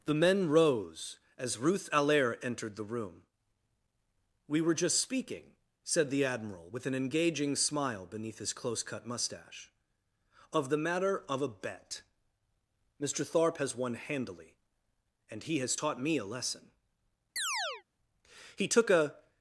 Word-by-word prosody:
The 150 - +1
men 180 +2 +5
rose 145 - +3 0.2
as 125 -5 -3
Ruth 175 +7 +1
Allaire 145 -4 +4
entered 115 -4 -6
the 110 - -7
room. 100 -6 -8 1.2
"We 150 +2 +1
were 165 0 +3
just 170 0 +4
speaking," 255 -1 -5 0.3
said 145 - +2
the 140 +1 +2
Admiral 110 -10 -4
with 125 +4 -8
an 130 - -1
engaging 145 +1 +1
smile 135 -10 +1
beneath 110 +3 -10
his 105 0 -2
close 120 -3 -3
cut 105 -1 -10
mustache, 115 -1 -5 0.8
"of 155 -4 +1
the 150 - +2
matter 180 +5 0
of 135 0 -2
a 145 - 0
bet. 100 -5 -10 0.9
Mister 145 +1 -2
Thorpe 165 +2 +2
has 135 -4 -2
won 125 -1 -3
handily, 125 - -7 0.7
and 110 -2 -12
he 160 0 -1
has 125 -3 +1
taught 150 -4 -1
me 150 +3 +1
a - - -5
lesson." - - -5 1.8
He - - 0
took 235 -1 +6
a 150 -1 +4
140 Hz, 140 wpm, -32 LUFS, 115-155 Hz, 1.8 s, took